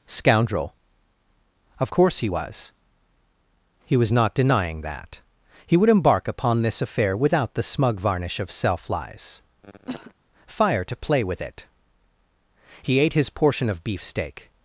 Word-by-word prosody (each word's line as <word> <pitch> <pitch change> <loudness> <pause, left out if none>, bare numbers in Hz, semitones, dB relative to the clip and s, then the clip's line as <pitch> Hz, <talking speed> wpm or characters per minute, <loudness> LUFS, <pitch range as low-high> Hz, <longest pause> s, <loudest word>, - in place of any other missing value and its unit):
Scoundrel? 110 +2 +2 1.0
Of 130 - -3
course 180 0 +4
he 115 - -2
was. 90 - -4 1.1
He 130 - +1
was 120 -2 +2
not 115 -3 +2
denying 115 - +1
that. 75 -4 -12 0.5
He 170 - +4
would 215 +5 +4
embark 195 -10 +4
upon 115 -2 -1
this 115 -2 +1
affair 95 -1 -1
without 145 - 0
the 115 - -2
smug 125 -7 +2
varnish 90 -3 -3
of - - -6
self - - 0
lies. - - -6 1.0
Fire - - 0
to - - -8
play - - 0
with - - -6
it! - - -11 1.2
He 130 +1 +2
ate 155 +3 +3
his 145 -8 +2
portion 130 -6 +1
of 85 -4 -8
beefsteak 95 -5 -6
115 Hz, 140 wpm, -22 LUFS, 100-145 Hz, 1.2 s, course